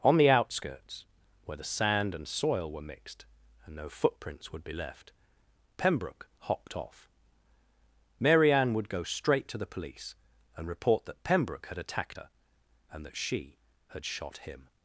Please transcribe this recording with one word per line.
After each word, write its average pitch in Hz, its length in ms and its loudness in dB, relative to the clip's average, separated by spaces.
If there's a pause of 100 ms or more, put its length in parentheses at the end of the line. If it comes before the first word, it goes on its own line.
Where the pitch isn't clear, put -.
On 147 140 6
the 143 140 8
outskirts, - 720 -2 (400)
where 76 120 -8
the 76 60 -12
sand 104 520 0
and 76 120 -10
soil 95 440 -2
were 76 100 -8
mixed - 440 -14 (400)
and 78 100 -14
no 76 120 -8
footprints - 640 -2
would 80 120 -12
be 78 100 -10
left, 78 380 -10 (640)
Pembroke 135 500 -2 (120)
hopped - 360 -4
off. - 340 -10 (1080)
Mary 151 340 8
Ann 131 220 4
would 110 140 -2
go 110 160 -4
straight - 460 2
to 117 80 -8
the 101 80 -4
police - 500 -10 (400)
and 82 140 -6
report - 360 2
that - 180 -12
Pembroke 160 440 0
had 85 100 -8
attacked - 420 -6
her - 120 -12 (640)
and 78 140 -10
that - 100 -14
she 71 420 -6 (300)
had - 160 -12
shot - 340 -8
him. 65 300 -14 (160)